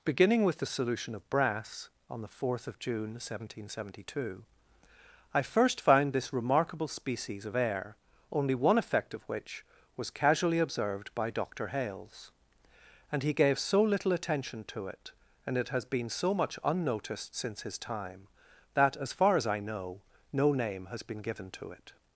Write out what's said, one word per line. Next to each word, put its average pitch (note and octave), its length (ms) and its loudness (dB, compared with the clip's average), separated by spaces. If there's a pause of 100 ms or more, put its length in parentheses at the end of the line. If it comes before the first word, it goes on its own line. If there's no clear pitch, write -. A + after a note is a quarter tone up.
Beginning G3 400 4
with F3+ 140 2
the - 80 -4
solution A#2 480 -4
of G2+ 160 -12
brass, A#2+ 600 -2 (200)
on A#2+ 140 -8
the G#2 40 -10
fourth B2 380 -4
of A2+ 140 -10
June A2 400 -4
seventeen G#2+ 500 -10
seventy G2+ 460 -10
two, G#2+ 260 -6 (880)
I C#3 120 2
first B3 360 2
found C#3 320 8
this C3 220 -2
remarkable D3 540 0
species A2 580 -6
of G#2 100 -6
air, G#2+ 420 0 (340)
only C#3 240 2
one D#3+ 240 6
effect - 340 0
of - 160 -12
which, - 340 -6 (320)
was A#2+ 140 -4
casually D#3+ 480 4
observed G#2 560 -2
by A#2 160 -2
Doctor G#2+ 380 -4
Hales; G2 640 -6 (800)
and C#3+ 100 0
he D3 100 0
gave C#3 280 6
so G3+ 240 4
little G3+ 280 2
attention C#3+ 580 -2
to G2+ 180 -6
it, - 240 -12 (340)
and B2+ 100 -2
it B2 140 0
has C3 160 -2
been A#2 240 -2
so F3+ 240 0
much F3+ 320 0
unnoticed C#3+ 720 -2
since - 260 -6
his G#2 160 -8
time, F#2+ 440 -8 (520)
that, C#3 240 4
as C3 160 -6
far F#3+ 240 4
as A#2 80 0
I G#2 140 0
know, G2+ 420 -6 (320)
no C#3 180 6
name G#2 360 -2
has G#2+ 160 -8
been G#2+ 180 -8
given G#2 300 -6
to - 200 -12
it. - 220 -18 (220)